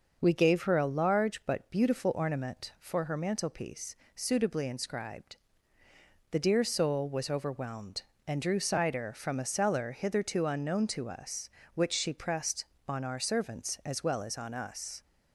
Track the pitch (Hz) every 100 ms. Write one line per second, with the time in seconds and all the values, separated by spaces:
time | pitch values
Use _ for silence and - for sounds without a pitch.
0 | _ _ 175 165 165 175 - 165 143 143
1 | 170 208 214 - - 135 _ 185 247 247
2 | 190 - 160 143 127 135 - - - 180
3 | 156 151 175 214 165 - - - - -
4 | - - - 254 214 156 135 123 - 127
5 | 110 113 - - _ _ _ _ - -
6 | - _ _ 160 175 214 233 - 156 143
7 | 143 135 131 143 143 131 123 113 101 95
8 | - _ - 143 165 196 - 180 170 131
9 | 113 - - 135 127 - 208 151 117 127
10 | 196 208 196 185 160 143 147 196 214 -
11 | 117 - - - - - - - 170 -
12 | - 147 - 160 - - - _ - 135
13 | 131 127 - 226 202 117 - - - 135
14 | 165 123 107 120 117 120 101 - - -
15 | _ _ _